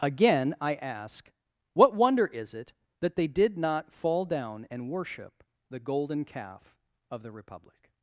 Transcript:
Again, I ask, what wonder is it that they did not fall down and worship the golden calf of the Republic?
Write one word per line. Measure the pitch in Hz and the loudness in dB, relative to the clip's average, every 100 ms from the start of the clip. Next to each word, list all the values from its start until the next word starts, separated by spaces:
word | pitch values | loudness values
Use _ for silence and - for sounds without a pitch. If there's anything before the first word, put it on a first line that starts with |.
Again, | 143 135 233 143 131 - | -2 4 6 6 2 -2
I | 147 | -4
ask, | 147 135 110 107 - - _ _ _ _ | -4 -6 -8 -10 -14 -18 _ _ _ _
what | 165 262 | 6 6
wonder | 208 247 262 | 6 4 4
is | 208 117 107 | 0 -2 -10
it | 113 123 _ _ _ | -12 -14 _ _ _
that | 175 | -2
they | - 160 | 0 0
did | 139 214 185 | 4 2 2
not | 160 156 - | 0 -2 -6
fall | - 165 165 | -4 0 0
down | 180 156 117 107 110 | 0 -4 -4 -10 -10
and | 123 123 | -8 -6
worship | 180 175 - 98 _ - _ _ | -6 -6 -12 -16 _ -20 _ _
the | 127 | -10
golden | 123 139 147 151 | -4 -2 -2 -4
calf | 147 135 98 95 _ _ _ _ _ | -4 -8 -12 -14 _ _ _ _ _
of | 120 | -12
the | 110 | -12
Republic? | 107 - 101 127 _ _ _ | -16 -16 -18 -18 _ _ _